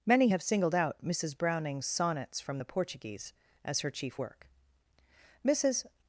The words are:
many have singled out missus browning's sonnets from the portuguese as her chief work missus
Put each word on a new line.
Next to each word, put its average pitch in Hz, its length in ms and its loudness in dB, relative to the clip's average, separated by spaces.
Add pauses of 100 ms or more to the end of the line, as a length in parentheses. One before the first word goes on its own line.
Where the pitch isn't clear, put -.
many 247 240 6
have 190 140 4
singled 185 320 2
out 170 300 0
missus 160 300 -4
browning's 156 520 -2
sonnets 165 540 -2
from 139 220 -6
the 139 60 -6
portuguese 127 680 -6 (320)
as 143 160 -4
her 143 100 -4
chief - 280 -8
work - 320 -10 (960)
missus 269 420 2 (240)